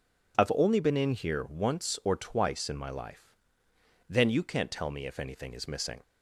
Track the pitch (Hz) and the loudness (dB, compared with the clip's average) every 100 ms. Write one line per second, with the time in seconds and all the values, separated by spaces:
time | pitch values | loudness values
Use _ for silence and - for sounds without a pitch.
0 | _ _ _ - 101 - 180 220 156 143 | _ _ _ 2 4 6 6 6 4 2
1 | 139 123 85 76 69 76 107 160 - - | 0 0 -2 -2 -4 -2 -2 0 -4 -2
2 | 98 92 - 113 90 69 - 71 69 65 | 0 0 -2 0 0 -2 -6 -6 -6 -8
3 | 58 - - _ _ _ _ _ _ _ | -10 -14 -20 _ _ _ _ _ _ _
4 | - 104 117 123 - 139 80 - 78 71 | 0 4 4 4 0 -2 -2 -2 -4 -4
5 | 67 - 69 - 67 62 - 69 - - | -6 -6 -8 -8 -10 -10 -8 -6 -6 -8
6 | - _ | -18 _